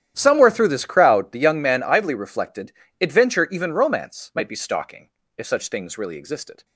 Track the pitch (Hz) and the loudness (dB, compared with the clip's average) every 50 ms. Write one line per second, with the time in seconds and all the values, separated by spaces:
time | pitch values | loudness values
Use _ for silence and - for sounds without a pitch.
0 | _ _ _ - - 277 294 311 262 226 208 - 226 185 139 123 - - - 185 | _ _ _ 2 2 2 6 8 6 6 6 4 0 0 0 -4 -6 0 4 6
1 | 175 139 110 101 95 _ - 120 143 156 156 156 143 131 127 127 127 - 147 214 | 6 6 6 4 0 _ -4 0 0 2 2 2 -2 -2 -2 -2 0 0 0 0
2 | 214 165 135 101 101 - - 107 92 - _ 104 98 - _ _ _ _ _ _ | 0 -2 -6 -6 -8 -8 -6 -6 -6 -6 _ -14 -14 -14 _ _ _ _ _ _
3 | 185 165 135 208 247 254 - 185 165 - 190 175 180 170 156 190 262 311 208 101 | -6 0 2 2 2 2 2 -2 -2 -2 -4 -8 -8 -6 -2 -2 -2 0 -2 -6
4 | 69 - - - - - _ 110 107 - 110 - - - 101 82 - - - - | -6 -12 -16 -20 -20 -10 _ -8 -8 -8 -10 -12 -6 -6 -6 -6 -6 -10 -18 -20
5 | _ _ _ _ _ _ _ - 117 - 127 110 - - - 107 92 85 - - | _ _ _ _ _ _ _ -16 -6 -6 -6 -6 -4 -8 -8 -10 -10 -12 -10 -10
6 | 104 90 82 73 71 - 147 - - - - _ _ _ _ | -10 -10 -10 -12 -12 -12 -12 -12 -12 -18 -20 _ _ _ _